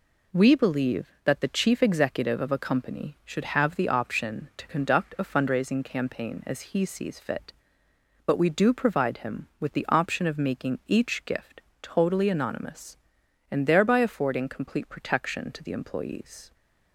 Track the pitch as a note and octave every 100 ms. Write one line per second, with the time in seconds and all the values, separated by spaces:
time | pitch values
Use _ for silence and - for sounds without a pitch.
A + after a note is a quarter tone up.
0 | _ _ _ F3 A3 D4 G#3 C#3+ C3 G2+
1 | - _ - C#3+ C#3 - A3+ A#3+ A#3+ D#3+
2 | C#3 - A#2+ A#2+ C#3+ C#3 - B2+ - C#3
3 | D3+ - - - D3 D3 D3+ F3 - B2
4 | A#2+ - A2 G#2+ D3 - - D3 C3+ C3+
5 | - - G3 D3 C3+ B2+ C3 C3+ - B2+
6 | B2+ - A2+ - - C3+ - G3 F#3+ -
7 | - - - - - _ _ _ _ _
8 | _ _ - D#3+ F3 D3+ G#3 B3 A#3+ D3+
9 | A#2+ B2 - - - _ D3+ C#3+ - D#3+
10 | E3+ - E3+ D3 C#3 B2+ C3 B2+ - G#3
11 | A#3+ - - - - - _ _ - -
12 | E3+ F#3+ G3+ E3+ B2 - - - - -
13 | _ _ _ _ _ C#3 C#3 E3 G#3+ B3
14 | A#3+ - C#3 C3+ C3 - C3+ D3+ - -
15 | - C3 - - - - E2 F2+ - -
16 | - - - - - _ _ _ _